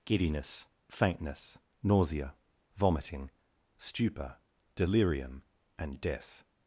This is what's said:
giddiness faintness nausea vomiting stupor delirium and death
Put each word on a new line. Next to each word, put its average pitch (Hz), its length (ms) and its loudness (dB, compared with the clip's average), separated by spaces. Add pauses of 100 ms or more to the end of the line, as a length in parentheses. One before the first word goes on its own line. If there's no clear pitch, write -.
giddiness 80 600 0 (220)
faintness 82 680 -2 (260)
nausea 78 500 2 (420)
vomiting 78 540 0 (480)
stupor 71 600 -4 (380)
delirium 82 680 2 (360)
and 71 220 -8
death - 440 -6 (220)